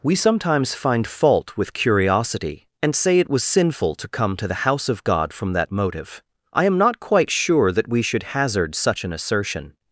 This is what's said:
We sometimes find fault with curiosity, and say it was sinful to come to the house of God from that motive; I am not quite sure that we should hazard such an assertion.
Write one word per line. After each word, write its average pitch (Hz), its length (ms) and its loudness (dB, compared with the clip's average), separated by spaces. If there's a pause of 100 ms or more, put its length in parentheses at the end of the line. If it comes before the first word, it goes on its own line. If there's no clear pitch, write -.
We 160 120 2
sometimes 175 580 0
find 120 320 0
fault - 500 2
with - 180 -4
curiosity, 95 920 0 (140)
and 151 140 0
say 180 240 2
it 175 100 2
was 135 140 0
sinful 147 540 0
to - 100 -12
come 101 300 -2
to 101 100 -6
the 95 160 -4
house 139 260 0
of 117 140 -2
God 82 300 0
from 95 220 -4
that 85 180 -2
motive; 92 500 -4 (300)
I 175 140 2
am 190 120 2
not 233 220 2
quite 185 320 2
sure 127 400 2
that 107 160 0
we 120 140 0
should 110 200 -2 (120)
hazard 101 420 -2
such - 260 -2
an 90 100 -6
assertion. 82 600 -4 (180)